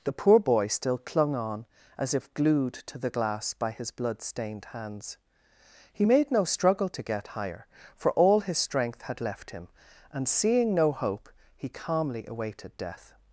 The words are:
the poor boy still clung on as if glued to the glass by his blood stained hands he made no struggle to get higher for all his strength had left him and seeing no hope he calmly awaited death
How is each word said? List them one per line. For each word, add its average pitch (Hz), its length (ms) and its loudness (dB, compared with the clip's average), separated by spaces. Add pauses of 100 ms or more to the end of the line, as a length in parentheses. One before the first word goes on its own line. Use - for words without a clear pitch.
the 180 100 -2
poor 214 260 6
boy 113 280 4
still 127 300 -2
clung 147 380 0
on 110 300 -6 (320)
as 131 160 -2
if 135 200 -4
glued 147 400 2
to - 240 -16
the 123 120 -4
glass 110 440 -2
by 113 180 -2
his 113 200 -10
blood 117 300 -4
stained 107 440 -8
hands 107 520 -12 (760)
he 208 120 2
made 262 280 6
no 220 140 4
struggle 190 460 2
to - 120 -10
get 104 260 -4
higher 95 380 -8 (300)
for - 160 2
all 202 280 6
his 180 180 -4
strength 120 440 -2
had - 180 -6
left 110 300 -6
him 87 180 -10 (440)
and 135 160 -4
seeing 226 460 2
no 156 180 4
hope 104 360 -4 (280)
he 135 120 -8
calmly 151 580 -4
awaited 110 500 -8
death - 360 -10 (200)